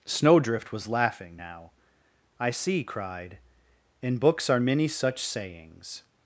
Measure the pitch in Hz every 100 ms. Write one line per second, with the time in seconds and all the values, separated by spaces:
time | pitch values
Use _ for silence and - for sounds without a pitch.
0 | - - 147 170 117 113 - 110 104 117
1 | 120 - 90 85 85 85 85 _ _ _
2 | _ _ _ _ 123 - - 185 120 110
3 | 95 90 90 98 _ _ _ _ _ _
4 | 127 123 139 165 - 123 123 139 156 -
5 | 131 127 - 117 95 85 80 85 90 -
6 | _ _